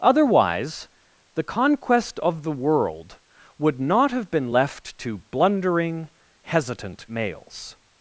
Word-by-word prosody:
Otherwise 290 +3 +4 0.5
the - - -1
conquest 245 -3 +1
of 165 -3 -1
the 160 - -3
world 135 - -1 0.4
would 150 -3 +1
not 220 - +3
have 245 -6 -4
been 135 -7 -1
left 130 +4 0
to 115 -5 -7
blundering, 170 - 0 0.3
hesitant 125 - -4
males. 115 -4 -7
160 Hz, 110 wpm, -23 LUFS, 125-205 Hz, 0.5 s, Otherwise